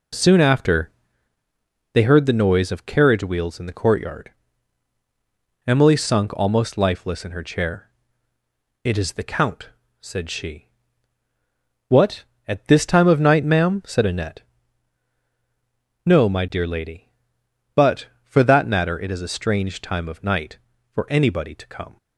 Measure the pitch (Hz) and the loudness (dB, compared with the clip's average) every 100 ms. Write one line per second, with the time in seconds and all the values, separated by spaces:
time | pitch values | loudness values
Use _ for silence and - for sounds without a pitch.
0 | _ - 170 185 143 135 - 82 80 _ | _ 0 4 6 4 2 0 -2 -2 _
1 | _ _ _ _ _ _ _ _ _ 123 | _ _ _ _ _ _ _ _ _ 0
2 | 110 151 135 117 98 92 92 90 - - | 4 4 4 0 2 2 0 -6 -4 2
3 | 147 110 95 87 85 - 87 - 113 107 | 2 2 -2 -4 -6 -8 -14 -2 0 0
4 | - - - _ _ _ _ _ _ _ | -4 -14 -18 _ _ _ _ _ _ _
5 | _ _ _ _ _ _ - 131 151 151 | _ _ _ _ _ _ -2 4 4 4
6 | - 113 101 - 101 110 113 - 95 90 | 0 -2 -2 -4 0 0 -2 -2 -2 -2
7 | 92 85 92 90 80 - 85 - _ _ | -6 -8 -10 -12 -10 -6 -6 -6 _ _
8 | _ _ _ _ _ _ _ _ 127 104 | _ _ _ _ _ _ _ _ -4 -4
9 | 95 - - - 139 - - _ _ _ | -4 -8 -8 -4 -4 -4 -20 _ _ _
10 | - 95 85 - 82 76 _ _ _ _ | -12 -10 -10 -10 -12 -14 _ _ _ _
11 | _ _ _ _ _ _ _ _ _ 127 | _ _ _ _ _ _ _ _ _ 4
12 | 202 - _ _ - 107 - 151 - 175 | 4 -4 _ _ -10 -10 2 2 4 2
13 | 175 151 147 156 147 160 175 196 - - | 4 4 2 2 2 0 0 -2 -4 -2
14 | 107 87 80 - _ _ _ _ _ _ | -2 -2 -8 -12 _ _ _ _ _ _
15 | _ _ _ _ _ _ _ _ _ _ | _ _ _ _ _ _ _ _ _ _
16 | - 175 107 92 92 90 85 82 80 82 | 2 4 4 0 -2 -4 -4 -6 -10 -16
17 | _ _ _ _ _ _ _ - 139 - | _ _ _ _ _ _ _ 2 2 2
18 | - _ _ 143 123 139 - 98 85 87 | -14 _ _ 0 4 4 2 -2 -2 -6
19 | 92 90 90 - 113 101 95 - - 90 | -8 -8 -8 -6 -4 -2 -4 -8 -8 -8
20 | 82 80 101 92 76 - _ _ _ - | -8 -8 -4 -4 -6 -20 _ _ _ -8
21 | - 147 135 87 76 76 - - - _ | -2 0 0 -2 -10 -14 -18 -16 -16 _
22 | _ | _